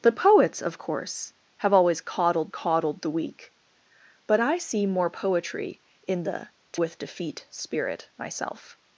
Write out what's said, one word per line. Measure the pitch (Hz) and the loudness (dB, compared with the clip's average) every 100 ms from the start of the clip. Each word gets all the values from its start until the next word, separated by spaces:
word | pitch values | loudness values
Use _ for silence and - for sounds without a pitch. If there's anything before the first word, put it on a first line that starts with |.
The | 233 | 2
poets, | 226 392 415 170 - | 4 6 8 6 0
of | 165 - | -6 -6
course, | - 151 - - - _ _ _ | -6 -6 -6 -12 -14 _ _ _
have | 202 | 4
always | 196 175 160 | 6 6 2
coddled | - - 175 170 156 | -4 0 2 2 -2
coddled | - 175 165 160 147 | -4 0 2 0 -2
the | 160 | -4
weak, | 160 - - - _ _ _ _ _ - _ | -4 -6 -10 -20 _ _ _ _ _ -20 _
but | - 214 | 0 2
I | 240 349 | 2 -2
see | - 214 202 | -2 -2 0
more | 185 175 | 0 -2
poetry | - 190 175 - - - - _ _ - | -2 0 0 -2 -8 -8 -10 _ _ -4
in | 180 | -4
the | 170 - - _ _ | -2 -6 -10 _ _
to | - | -4
with | 165 - | -2 -4
defeat | 147 - 170 - - | -12 -8 -8 -8 -16
spirit | - - 160 98 85 - - | -16 -6 -4 -4 -6 -12 -14
myself." | - - - - - - _ | -12 -8 -8 -10 -18 -20 _